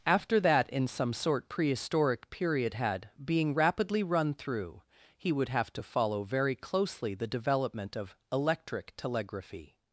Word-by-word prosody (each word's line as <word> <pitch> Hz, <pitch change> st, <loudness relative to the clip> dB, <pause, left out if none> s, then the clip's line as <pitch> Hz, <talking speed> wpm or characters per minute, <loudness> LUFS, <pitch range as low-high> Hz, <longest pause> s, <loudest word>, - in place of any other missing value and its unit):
After 200 Hz, +6 st, +5 dB
that 185 Hz, -, +5 dB
in 130 Hz, 0 st, 0 dB
some 125 Hz, -1 st, -2 dB
sort 140 Hz, 0 st, 0 dB
prehistoric 145 Hz, -3 st, +1 dB
period 140 Hz, -10 st, 0 dB
had 110 Hz, -3 st, -2 dB
being 160 Hz, -1 st, +2 dB
rapidly 200 Hz, +7 st, +3 dB
run 165 Hz, -6 st, +2 dB
through, 110 Hz, -, -6 dB, 0.4 s
he 180 Hz, -, -1 dB
would 135 Hz, -4 st, +1 dB
have 120 Hz, -3 st, 0 dB
to -, -, -7 dB
follow 105 Hz, -2 st, 0 dB
very 130 Hz, +6 st, +1 dB
closely 190 Hz, -, -2 dB
the 105 Hz, +4 st, -4 dB
development 125 Hz, -4 st, -1 dB
of 100 Hz, -4 st, -7 dB, 0.2 s
electric 145 Hz, +5 st, -1 dB
telegraphy. 105 Hz, -7 st, -6 dB
135 Hz, 145 wpm, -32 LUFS, 115-160 Hz, 0.4 s, After